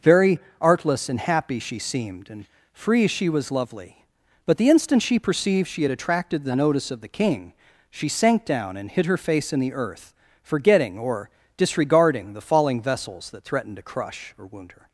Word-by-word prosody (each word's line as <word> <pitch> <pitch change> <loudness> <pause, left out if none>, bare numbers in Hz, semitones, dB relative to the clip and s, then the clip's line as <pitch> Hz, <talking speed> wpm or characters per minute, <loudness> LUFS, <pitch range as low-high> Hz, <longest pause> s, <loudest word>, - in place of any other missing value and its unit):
Very 180 +1 +7 0.2
artless 165 -5 +3
and 125 -3 -3
happy 155 -7 -1
she 115 0 -8
seemed, 100 -4 -6
and 105 -2 -16 0.3
free 225 -1 +2
she 185 -1 -1
was 150 -5 -2
lovely; 125 -3 -7 0.4
but 165 - +3
the 230 +6 +4
instant 305 -5 +6
she 240 +1 +2
perceived 190 -2 0
she 155 - -4
had 140 - +1
attracted 170 +2 -2
the 130 -2 -3
notice 140 -1 +1
of 125 -5 -9
the 105 - -15
king, 95 - -2 0.4
she 150 - -5
sank 225 +7 +3
down 115 - -4
and 100 +1 -11
hid 185 -2 0
her 185 0 +1
face 155 -1 -1
in 140 - 0
the 130 0 -2
earth, - - -8 0.3
forgetting 175 +7 +3
or 115 -4 -5 0.3
disregarding 160 - +3
the 105 - -13
falling 140 +2 +2
vessels 130 +1 -5
that - - -18
threatened - - -5
to - - -16
crush - - -9
or - - -18
wound 95 -2 -18
her. - - -30
150 Hz, 190 wpm, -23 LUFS, 120-180 Hz, 0.4 s, Very